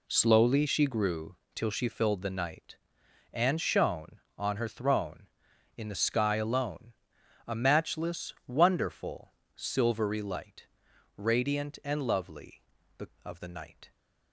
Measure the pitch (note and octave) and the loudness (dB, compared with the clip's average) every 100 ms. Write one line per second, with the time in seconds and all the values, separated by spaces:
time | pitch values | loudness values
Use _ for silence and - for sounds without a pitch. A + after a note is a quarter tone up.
0 | _ - A#2 A2 A#2+ C#3 D3 - C#3+ A#2 | _ 0 6 6 6 4 0 2 0 2
1 | G2 E2 E2 E2+ _ - A2+ - A#2 - | 0 0 -6 -14 _ -6 -4 -2 -4 0
2 | A2 G2+ F#2+ F#2 E2+ E2 - - _ _ | 0 0 -4 -4 -6 -8 -20 -20 _ _
3 | _ _ _ - A#2+ D#3+ - G#3 C3+ E2 | _ _ _ -2 0 0 0 2 2 0
4 | D#2 - _ - G2+ G2+ A2+ - B2+ A#2+ | -8 -20 _ -4 -4 -2 -6 -2 0 2
5 | D#2+ E2+ G2+ _ _ _ _ - G#2+ G#2 | 0 -10 -20 _ _ _ _ -10 -8 -4
6 | - A#2 G#2+ G#2+ A2 B2+ A#2 D#2+ A2 _ | -2 0 2 2 0 0 -2 -8 -18 _
7 | _ _ _ _ - A2+ B2+ D3+ D#3+ - | _ _ _ _ -8 0 4 4 2 -4
8 | E3 E3 - - - B2+ F3+ F3 F#2+ - | -4 -4 -12 -14 -6 4 4 4 -2 -4
9 | F2 D2 - _ _ - - - A#2+ A2 | -8 -8 -14 _ _ -12 -4 2 2 2
10 | G#2 G#2+ G#2 E2+ - - - _ _ _ | -2 -2 -4 -6 -8 -20 -20 _ _ _
11 | _ - G#2+ A#2+ B2+ C#3+ D3 - C#3+ D3 | _ -4 2 2 2 -2 -4 -8 -4 -2
12 | B2+ G2+ F2 D2+ D#2+ - _ _ _ _ | 2 0 -2 -12 -14 -20 _ _ _ _
13 | G#2 _ F#2 F2+ F2+ E2+ D#2 - - _ | -14 _ -12 -10 -10 -10 -12 -18 -20 _
14 | _ _ _ | _ _ _